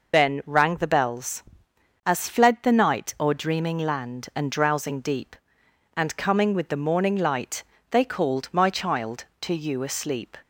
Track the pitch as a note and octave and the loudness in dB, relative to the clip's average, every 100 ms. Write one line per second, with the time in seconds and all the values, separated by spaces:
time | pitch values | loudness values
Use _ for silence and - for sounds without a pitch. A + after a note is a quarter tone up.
0 | _ D#3+ C#3 C#3 D3 D3 D3+ E3+ D#3 D#3 | _ 4 4 0 0 2 2 0 2 2
1 | B2 A#2+ - - - - _ _ _ _ | 2 -4 -10 -12 -14 -20 _ _ _ _
2 | - F3 - - A#3+ A#3 A#3+ A#3 F3 B2+ | -2 -2 -2 4 4 4 2 4 4 0
3 | - - D3 C#3+ D#3 D#3+ E3 E3 D#3 C#3+ | -6 -2 0 0 -2 -2 -2 -2 -2 -4
4 | B2 B2 - D3 C#3+ D3 D3+ D3+ D3 C#3 | -6 -10 -8 -4 -4 2 2 2 -2 -6
5 | C#3 C3+ - - _ _ _ _ _ - | -4 -4 -6 -20 _ _ _ _ _ -4
6 | D#3+ - - G3+ G#3 G3 D#3 C#3+ D3 E3+ | -4 -2 0 2 2 0 -2 -2 0 0
7 | G3 G3+ E3 C3 - - - _ _ A#3 | 0 0 0 -2 -6 -12 -14 _ _ 0
8 | B3+ - D3+ C3 - F3+ F#3+ - F#3+ C#3 | 0 0 0 0 -2 0 2 0 -4 -4
9 | A2+ B2 - _ - E3 D3+ C3 C3+ - | -4 -10 -16 _ -6 -4 -4 -4 -4 -6
10 | - B2+ - - | -4 -6 -6 -18